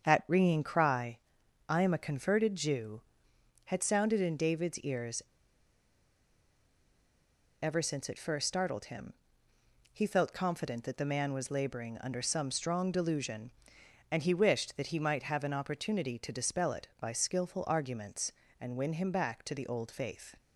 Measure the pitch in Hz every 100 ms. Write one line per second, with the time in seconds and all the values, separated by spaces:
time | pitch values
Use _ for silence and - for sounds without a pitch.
0 | - 156 - 180 185 156 143 170 156 127
1 | 120 117 _ _ _ _ - 160 190 160
2 | - 139 - 214 220 185 147 135 110 110
3 | _ _ _ _ _ _ - 185 - 208
4 | 214 220 175 156 160 160 175 - 143 127
5 | 117 - - _ _ _ _ _ _ _
6 | _ _ _ _ _ _ _ _ _ _
7 | _ _ _ _ _ _ 156 165 156 143
8 | - - - 147 - 185 185 107 - -
9 | - - _ _ _ _ _ _ _ -
10 | 208 190 165 - 185 170 156 120 123 -
11 | 147 143 143 135 131 139 139 123 117 113
12 | 131 123 120 165 139 - 165 175 185 180
13 | 165 151 127 110 113 _ - - - -
14 | _ 160 151 175 208 131 - - 139 165
15 | 151 147 - 147 143 143 143 147 - 214
16 | 135 120 - 120 - - 170 110 - _
17 | 113 117 - 180 180 185 - 160 131 117
18 | 101 - - _ _ _ 123 123 143 160
19 | 190 180 135 117 - 135 - 120 113 -
20 | 120 - - - _